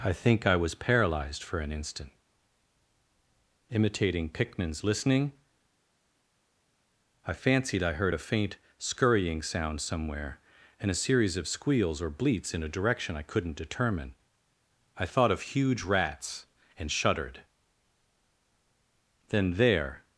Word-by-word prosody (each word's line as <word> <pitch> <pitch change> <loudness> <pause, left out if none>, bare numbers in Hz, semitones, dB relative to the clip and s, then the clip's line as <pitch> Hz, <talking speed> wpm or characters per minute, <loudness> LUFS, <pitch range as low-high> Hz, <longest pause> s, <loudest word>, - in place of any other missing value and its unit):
I 95 - +1
think 110 +6 +3
I 95 - +7
was 85 -2 0
paralyzed 80 - +1
for 90 - -5
an 75 -2 -6
instant. 75 -1 -8 1.6
Imitating 105 -6 +1
Pickman's 90 -7 -4
listening, 135 +7 +2 1.9
I - - -3
fancied 130 -7 +2
I 85 -1 +1
heard 90 +2 0
a 85 - -1
faint 100 +5 -2 0.2
scurrying 95 -11 +2
sound 80 -2 -3
somewhere, 75 -3 -5 0.4
and 100 - +1
a 90 - 0
series 110 -9 +3
of 85 - -4
squeals 105 - 0
or 85 - -3
bleats 115 - -1
in 85 - -3
a 80 - -5
direction 95 +1 -1
I 75 - -7
couldn't 80 0 -3
determine. 80 - -3 0.8
I - - -1
thought - - +4
of - - -1
huge 130 -7 0
rats 85 -7 -1 0.3
and 75 -2 -5
shuddered. - - +1 1.9
Then 95 -5 +2
there 95 - +3
90 Hz, 125 wpm, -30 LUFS, 80-110 Hz, 1.9 s, I